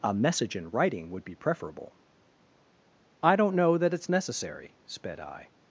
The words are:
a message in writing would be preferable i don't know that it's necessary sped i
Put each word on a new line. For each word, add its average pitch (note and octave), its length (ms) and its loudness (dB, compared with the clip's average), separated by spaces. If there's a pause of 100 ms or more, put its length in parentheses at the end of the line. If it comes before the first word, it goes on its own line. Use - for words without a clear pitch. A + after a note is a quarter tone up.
a G#2+ 100 0
message A#2 420 0
in E2+ 160 -8
writing A2 400 -2
would F#2 120 -8
be F2+ 120 -14
preferable - 600 -6 (1300)
i E3+ 140 8
don't G3+ 200 2
know E3+ 220 6
that E3+ 160 2
it's E3+ 160 -6
necessary B2 760 -4
sped - 340 -10
i C#2+ 320 -14 (200)